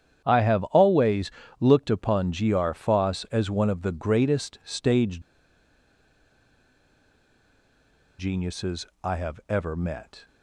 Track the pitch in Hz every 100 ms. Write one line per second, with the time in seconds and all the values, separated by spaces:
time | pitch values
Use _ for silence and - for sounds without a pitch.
0 | _ _ - 120 110 107 90 165 196 175
1 | 117 101 95 - - - 123 143 - 107
2 | - 101 92 85 107 98 87 80 - 104
3 | 95 95 - 113 101 101 104 90 95 82
4 | 104 110 135 147 - - - - 123 123
5 | 113 85 - _ _ _ _ _ _ _
6 | _ _ _ _ _ _ _ _ _ _
7 | _ _ _ _ _ _ _ _ _ _
8 | _ - 95 92 90 - 92 87 - _
9 | 92 87 87 78 - 104 90 80 87 69
10 | - - - _